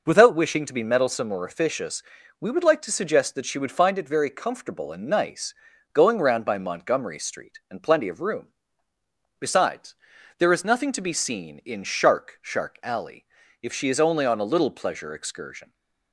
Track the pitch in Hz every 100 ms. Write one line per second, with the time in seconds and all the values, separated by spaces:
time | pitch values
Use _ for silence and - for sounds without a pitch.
0 | - 165 160 156 156 156 143 127 110 123
1 | 127 - 113 95 90 - 160 - 82 -
2 | - - - _ 196 311 339 320 - -
3 | 175 151 - - 127 139 135 - 185 196
4 | 143 151 147 - 233 247 - 165 - 85
5 | 117 202 127 - - - - _ _ -
6 | 185 226 143 113 113 101 92 85 - 131
7 | 110 73 - - - - _ 95 - 156
8 | 101 85 185 180 - _ _ _ _ _
9 | _ _ _ _ 120 185 139 65 - _
10 | _ - - _ 175 175 196 247 285 240
11 | 185 151 - 107 82 73 - 107 95 -
12 | 151 98 - - - 113 78 _ 120 117
13 | 78 - _ _ _ _ 117 - 139 131
14 | 160 160 131 110 104 170 135 - 98 78
15 | 78 78 - - 71 - - _ _ _
16 | _